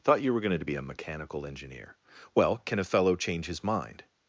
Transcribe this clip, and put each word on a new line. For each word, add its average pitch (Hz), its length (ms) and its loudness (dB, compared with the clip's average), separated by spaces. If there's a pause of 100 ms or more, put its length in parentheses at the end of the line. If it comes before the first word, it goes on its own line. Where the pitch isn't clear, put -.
"Thought 143 180 6
you 127 120 2
were 113 80 2
going 98 160 2
to 76 80 -4
be 71 120 -4
a 69 60 -6
mechanical 73 640 -8
engineer?" 69 500 -14 (380)
"Well, 92 240 4
can - 220 -4
a 92 40 0
fellow 92 320 4
change 85 300 -4
his 82 180 -8
mind? 92 400 -4 (240)